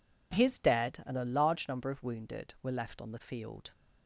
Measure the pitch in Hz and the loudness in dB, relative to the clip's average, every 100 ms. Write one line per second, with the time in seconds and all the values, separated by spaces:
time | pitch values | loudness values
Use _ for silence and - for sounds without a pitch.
0 | _ _ _ 170 262 - 147 117 120 - | _ _ _ 4 4 6 4 4 2 -4
1 | - 127 123 131 151 165 - 127 135 139 | -4 -2 0 4 4 4 -2 -4 -4 -4
2 | 127 117 110 110 - - 131 127 113 - | -6 -6 -6 -8 -10 -8 -4 -4 -6 -8
3 | 110 113 - 123 110 104 - _ _ _ | -10 -10 -8 -8 -8 -10 -16 _ _ _